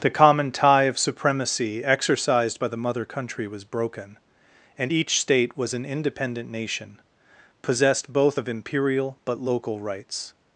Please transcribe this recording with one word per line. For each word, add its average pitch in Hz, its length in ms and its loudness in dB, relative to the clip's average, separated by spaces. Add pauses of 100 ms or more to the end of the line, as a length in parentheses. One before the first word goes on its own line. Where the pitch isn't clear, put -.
The 143 80 2
common 147 420 6
tie 135 340 6
of 131 120 0
supremacy 131 880 -2
exercised 135 720 2
by 123 120 -4
the 113 80 -6
mother 120 260 -4
country 120 440 -8
was 101 180 -12
broken, 110 520 -6 (600)
and 139 160 -2
each 160 260 0
State 123 400 2
was 123 160 -4
an 123 100 -6
independent 135 680 -6
nation, 107 480 -8 (640)
possessed 131 480 2
both 143 260 4
of 120 100 -4
Imperial 135 760 -2
but 123 160 -4
Local 123 400 -2
rights. 104 540 -10 (220)